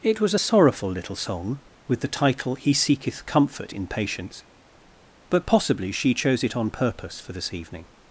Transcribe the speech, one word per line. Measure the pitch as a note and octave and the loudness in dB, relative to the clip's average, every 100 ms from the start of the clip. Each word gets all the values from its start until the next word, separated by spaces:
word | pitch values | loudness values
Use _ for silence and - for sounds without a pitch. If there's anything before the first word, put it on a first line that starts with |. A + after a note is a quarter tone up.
It | A3 G#3+ | 0 2
was | G#3 | 2
a | G3+ | 2
sorrowful | - A3 D3+ - G2 | 4 6 6 6 -4
little | F2+ - F#2 | -4 -6 -8
song, | - F2+ F#2+ C#3 - _ - | -4 -4 -4 -6 -10 _ -4
with | B2 | -2
the | - | -2
title, | - C#3 C3 B2+ | 2 2 2 -4
"He | C3 D3 | -2 0
seeketh | C#3+ - C#3 - - | 2 2 0 0 -8
comfort | - D3 C#3+ - - | 0 2 2 0 -10
in | G2+ F#2 | -8 -6
patience," | - G2+ - F2+ - _ _ _ _ _ _ _ _ _ | -4 -4 -4 -10 -14 _ _ _ _ _ _ _ _ _
but | F3 - | -2 4
possibly | A3 - G2+ F#2+ | 2 4 -2 -2
she | - C3 | 0 0
chose | A#2+ C#3 B2+ | 2 0 0
it | B2 | 0
on | B2 A2 | -2 -4
purpose | - B2+ - E2+ - | 0 -2 -2 -12 -14
for | - | -12
this | F#2 - | -10 -8
evening. | F2 E2 F2 E2 _ _ | -8 -10 -14 -16 _ _